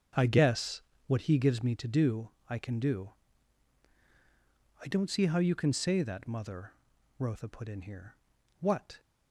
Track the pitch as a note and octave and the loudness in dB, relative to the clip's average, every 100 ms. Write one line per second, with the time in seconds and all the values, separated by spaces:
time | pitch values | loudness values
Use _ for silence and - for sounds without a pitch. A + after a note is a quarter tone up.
0 | _ - B2+ A#2+ C#3+ A#2 - - _ _ | _ 0 4 6 6 2 -6 -10 _ _
1 | - B2+ - D3 C3+ A#2+ B2 A#2 A#2+ C#3 | -2 0 4 4 4 2 -2 -2 -2 2
2 | D3 A2 A2 _ - A#2 - A#2+ C#3 G#2 | 2 0 -8 _ -10 -8 -4 -2 -2 -4
3 | G2+ _ _ _ _ _ _ _ _ _ | -8 _ _ _ _ _ _ _ _ _
4 | _ _ _ _ _ _ _ _ C#3 G3 | _ _ _ _ _ _ _ _ -2 -2
5 | G3 - F#3 F3 F3 F3 D3+ C3 - F#3+ | 0 2 2 4 2 2 0 0 0 0
6 | B2 F#2 - A2+ G#2+ F#2 G2+ _ _ _ | 0 -6 -6 -8 -8 -10 -12 _ _ _
7 | _ _ B2 G#2+ A2+ - A2 G2+ F#2 F#2+ | _ _ -6 -6 -10 -10 -10 -10 -10 -14
8 | G2 _ _ _ _ _ F3+ F3+ - - | -16 _ _ _ _ _ 0 0 -4 -20
9 | _ _ _ | _ _ _